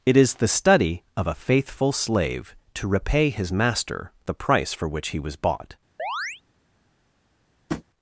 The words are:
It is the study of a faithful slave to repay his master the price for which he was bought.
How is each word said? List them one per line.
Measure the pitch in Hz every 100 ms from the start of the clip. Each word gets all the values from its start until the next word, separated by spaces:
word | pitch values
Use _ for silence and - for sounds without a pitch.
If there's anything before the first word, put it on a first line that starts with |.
It | - 131
is | 127
the | - 113
study | - 190 190 85 85 _
of | - 85
a |
faithful | 80 - 131 - - 135
slave | 135 - 110 73 62 - - _
to | - 101
repay | 98 - 147 151
his | 113 87
master | 92 120 - - 50 - _ -
the |
price | 85 - 131 67
for | - 82
which | 76 -
he | 80
was | 73 69
bought. | 90 - - - _ - 831 1077 1077 - _ _ _ _ _ _ _ _ _ _ _ _ _ - _ _